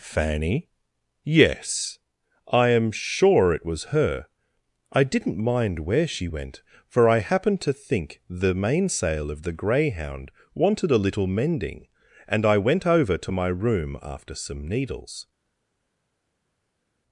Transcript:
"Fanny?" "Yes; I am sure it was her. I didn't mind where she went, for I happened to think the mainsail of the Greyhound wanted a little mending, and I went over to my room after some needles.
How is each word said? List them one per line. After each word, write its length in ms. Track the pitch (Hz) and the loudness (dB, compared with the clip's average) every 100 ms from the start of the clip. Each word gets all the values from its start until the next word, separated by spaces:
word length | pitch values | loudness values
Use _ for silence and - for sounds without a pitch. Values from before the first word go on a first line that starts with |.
"Fanny?" 640 | - - 78 76 80 127 - _ _ _ _ _ | -4 -2 0 0 -2 -2 -6 _ _ _ _ _
"Yes; 760 | 147 160 95 - - - - - _ _ _ _ - | 0 6 6 4 -8 -8 -8 -12 _ _ _ _ 0
I 220 | 120 123 | 2 4
am 220 | 117 113 | 4 2
sure 600 | - - - 190 170 92 | -4 -8 2 4 6 4
it 100 | 78 | 2
was 300 | 82 82 - | -2 -6 -2
her. 320 | 151 113 65 - _ _ _ _ _ _ | 0 0 -2 -10 _ _ _ _ _ _
I 120 | 135 | 0
didn't 340 | 139 240 - 92 | 2 0 -2 -2
mind 440 | 113 123 110 80 | 0 0 0 -2
where 260 | 78 127 165 | 0 0 0
she 200 | - 87 | -4 -6
went, 360 | 73 67 - _ - _ | -6 -10 -14 _ -20 _
for 220 | 123 117 | 4 4
I 80 | 113 | 4
happened 420 | - 185 214 196 | 2 0 0 -2
to 140 | - | -2
think 480 | 131 - 107 76 - _ | -6 -4 -4 -4 -14 _
the 260 | 90 95 92 | -2 0 2
mainsail 720 | 101 160 190 - 85 78 73 | 0 0 -2 -2 -2 -2 -4
of 120 | 76 | -6
the 100 | 82 | -8
Greyhound 800 | 80 98 131 156 90 73 67 67 _ _ | -4 -2 0 0 -4 -8 -10 -14 _ _
wanted 360 | - 180 214 180 | -2 0 0 2
a 140 | 120 | 2
little 240 | 98 101 92 | 2 0 -2
mending, 600 | 98 147 156 71 65 - _ _ - - | 0 -2 -2 -6 -10 -20 _ _ -20 -4
and 160 | 110 107 | 0 2
I 100 | 104 | 4
went 300 | 101 175 175 | 2 0 2
over 320 | 170 117 82 | 2 2 -2
to 140 | - | -2
my 160 | 95 90 | -2 -2
room 520 | 90 117 104 73 69 | -2 0 -2 -4 -8
after 360 | 73 67 - | -10 -12 -14
some 320 | 76 - 73 76 | -14 -10 -10 -6
needles. 580 | 113 139 64 62 - - _ _ _ _ _ _ _ _ _ _ _ _ _ _ _ _ _ _ | -6 -6 -10 -12 -20 -20 _ _ _ _ _ _ _ _ _ _ _ _ _ _ _ _ _ _